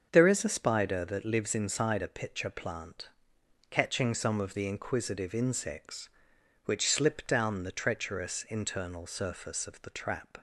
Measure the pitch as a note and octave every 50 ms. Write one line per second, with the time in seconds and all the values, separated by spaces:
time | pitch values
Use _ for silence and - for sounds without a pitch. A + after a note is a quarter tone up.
0 | _ _ - E3+ E3 F#3 G3+ G3 - G#3+ - - - B2 A2+ G#2+ G2 F#2 G2 F2+
1 | F2 E2+ G2 G2 - A2 A2 A2+ G#2 - - A2 G#2 G2 - - A#2 A2 A2 G2
2 | F2 - _ - - - - - - G2 - - - F#2+ E2+ E2 D#2+ E2 - -
3 | - - _ _ _ _ _ _ _ _ _ _ _ _ - - C3 - - -
4 | C3+ A#2 A2+ - - A2+ G#2+ G#2 G2 F#2+ - G2+ G2 G2 G2+ G2+ - - C3+ A#2+
5 | G#2+ - G2+ F#2+ F#2+ F2 - A2+ B2 B2+ A#2+ - - - C#2+ - _ - - -
6 | - - _ _ _ _ _ _ _ _ _ _ _ - G#2+ - - - - -
7 | C#3+ D3+ - - - - C3+ B2 A2+ A2 G#2 F#2+ F2+ F#2 - - - B2+ A2+ -
8 | - - G#2 F#2 F2+ F2 - - - - A2 A2 G2+ - - F#2+ F2+ F2 F2+ E2+
9 | E2+ - - - G2+ F2+ F2 - - D#2+ D#2+ - - G#2 - - - - _ -
10 | - - F#2+ D#2 - _ - -